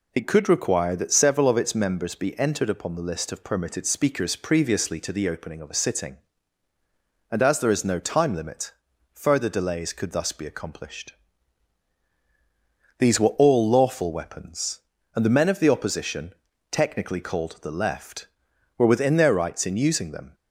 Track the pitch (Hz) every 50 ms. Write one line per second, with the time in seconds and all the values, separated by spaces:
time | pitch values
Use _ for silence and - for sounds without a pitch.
0 | _ _ _ 131 120 - - 208 202 185 175 - - - 92 87 87 87 90 87
1 | 98 - - - - 143 131 143 143 131 113 113 104 - - 113 104 95 92 87
2 | 90 87 - _ 104 95 - - 131 151 151 - 123 107 101 - - 90 85 87
3 | 87 87 85 - - - 95 - _ - 107 98 87 80 - 92 90 - - -
4 | 147 139 - - 90 82 - - - - 156 160 151 123 107 95 - - 85 82
5 | - - 87 101 101 90 82 - - 85 80 80 78 76 - - - 131 - -
6 | - 69 67 - _ _ _ _ _ _ _ _ _ _ _ _ _ _ _ _
7 | _ _ _ _ _ _ 113 110 127 135 151 - 135 117 104 92 - 95 90 85
8 | - - - 160 170 151 98 80 78 78 - _ - - _ _ _ _ _ _
9 | _ _ _ - - 147 143 139 120 107 - 101 90 90 87 85 82 - - -
10 | 101 87 - 87 82 - - - 78 73 _ - - 80 76 - - - - -
11 | - - _ _ _ _ _ _ _ _ _ _ _ _ _ _ _ _ _ _
12 | _ _ _ _ _ _ _ _ _ _ _ _ _ _ _ _ _ _ _ _
13 | 127 120 107 - 107 107 - - 143 147 135 120 110 107 117 127 131 127 - -
14 | 90 85 80 80 78 - - - - - 80 - - - - _ _ _ _ _
15 | _ _ _ 120 113 110 120 139 160 190 190 190 170 147 127 - - 104 87 85
16 | - - - 78 76 92 _ _ _ _ _ _ _ _ - - 156 - - -
17 | 92 - 92 90 - - - 87 80 80 - - - 78 76 85 107 95 67 -
18 | - - - - - _ _ _ _ _ _ _ _ _ _ - 123 113 120 120
19 | 135 139 156 165 160 143 107 90 85 85 - - - 92 92 107 135 156 160 -
20 | 95 80 73 - 65 65 _ _ _ _